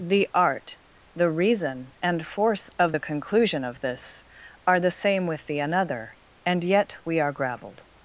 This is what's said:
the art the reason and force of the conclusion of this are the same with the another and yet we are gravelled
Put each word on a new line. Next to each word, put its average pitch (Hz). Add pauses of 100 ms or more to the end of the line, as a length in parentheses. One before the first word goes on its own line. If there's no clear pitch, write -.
the 190
art 151 (360)
the 170
reason 156
and 170
force 208 (100)
of 165
the 156
conclusion 160
of 123
this - (420)
are 180
the 175
same 190
with 160
the 147
another 143 (260)
and 180
yet 196
we 165
are 143
gravelled 127 (220)